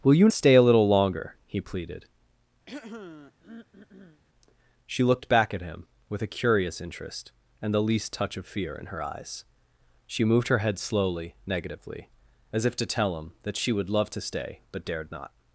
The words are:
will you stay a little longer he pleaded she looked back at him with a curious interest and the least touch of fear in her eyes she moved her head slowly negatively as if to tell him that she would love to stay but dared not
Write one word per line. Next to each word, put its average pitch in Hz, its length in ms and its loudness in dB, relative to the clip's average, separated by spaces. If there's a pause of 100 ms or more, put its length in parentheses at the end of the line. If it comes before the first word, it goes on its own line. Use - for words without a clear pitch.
will 139 120 6
you 190 180 8
stay 139 220 6
a 127 80 10
little 117 260 6
longer 98 560 2
he - 160 -6
pleaded - 460 -10 (2750)
she - 160 -2
looked 123 240 2
back 113 260 2
at 92 80 -8
him 85 240 -12 (240)
with 104 140 -6
a - 160 -10
curious 101 420 0
interest 87 520 -14 (280)
and 107 140 -4
the 107 80 2
least 110 300 -2
touch - 240 -6
of 95 100 -12
fear 82 300 -8
in - 100 -14
her 80 160 -10
eyes - 420 -12 (600)
she - 180 -2
moved 117 240 4
her 123 100 2
head 104 200 -2
slowly 90 560 -4 (120)
negatively 87 600 -8 (440)
as 110 120 -2
if 120 120 -2
to 113 100 -4
tell 98 320 -2
him 80 140 -12 (100)
that 104 140 -8
she - 160 -2
would 98 180 -2
love 104 200 0
to 104 100 -8
stay - 400 -10 (100)
but - 140 -10
dared 80 260 -6
not 71 220 -14 (220)